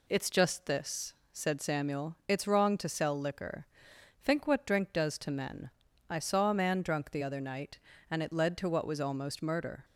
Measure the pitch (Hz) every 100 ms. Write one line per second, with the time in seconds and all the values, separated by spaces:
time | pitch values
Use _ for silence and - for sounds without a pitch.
0 | _ 196 - - 175 - - 143 139 -
1 | - - _ - 160 143 - 147 143 139
2 | 151 165 - 202 202 202 202 202 165 -
3 | 151 143 143 - - - - - - -
4 | - _ - 285 302 277 - 202 190 170
5 | 156 - - 139 131 - - _ _ _
6 | _ 165 - 196 208 208 185 185 175 156
7 | 139 151 139 139 135 131 143 - - -
8 | _ 160 156 165 165 175 185 165 - 151
9 | 139 135 139 - 156 165 151 - -